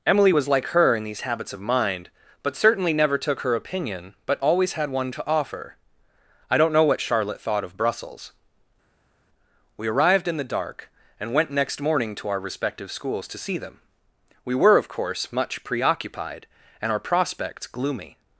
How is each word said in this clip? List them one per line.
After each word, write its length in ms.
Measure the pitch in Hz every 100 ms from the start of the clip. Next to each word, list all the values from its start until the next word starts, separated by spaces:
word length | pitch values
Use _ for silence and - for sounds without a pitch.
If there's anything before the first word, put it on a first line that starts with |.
Emily 280 | - 202 196
was 160 | 156 139
like 200 | 135 -
her 280 | 175 156 113
in 80 |
these 180 | 107 107
habits 300 | 131 113 -
of 80 | 95
mind, 500 | 104 127 107 92 87 _ _ _
but 140 | 139 -
certainly 380 | 220 214 180
never 240 | 156 151 139
took 240 | - 135
her 120 | 131
opinion, 600 | 117 - 190 139 92 92 - -
but 140 | 95
always 340 | 139 180 185
had 160 | - 147
one 220 | 131 127
to 120 | 120 143
offer... 500 | 156 143 90 - - _ _ _ _ _ _ _
I 60 | 131
don't 140 | 160
know 120 | 156
what 160 | 156 131
Charlotte 400 | - 117 104 101
thought 240 | - 104
of 140 | 95 92
Brussels. 540 | 113 113 80 62 - _ _ _ _ _ _ _ _ _ _ _ _ _ _ -
We 80 | 110
arrived 420 | 117 160 190 170
in 80 | 160
the 80 |
dark, 460 | 127 110 85 - - _ _ _
and 140 | 113
went 180 | 131 156
next 300 | 143 135 -
morning 340 | 143 151 113 101
to 120 | 107
our 100 | 98
respective 540 | 95 - 107 - 98
schools 340 | - 135 107 -
to 100 | -
see 180 | - 170
them. 240 | 92 - _ _ _ _ _ _
We 100 | -
were, 220 | 127 190 185
of 120 | -
course, 440 | - 92 92 -
much 300 | 123 127 -
preoccupied, 840 | - 120 135 165 104 - 80 82 - _ _ _
and 140 | 113
our 60 | 107
prospects 680 | - 175 170 - 92 - -
gloomy. 520 | 123 143 123 80 _ _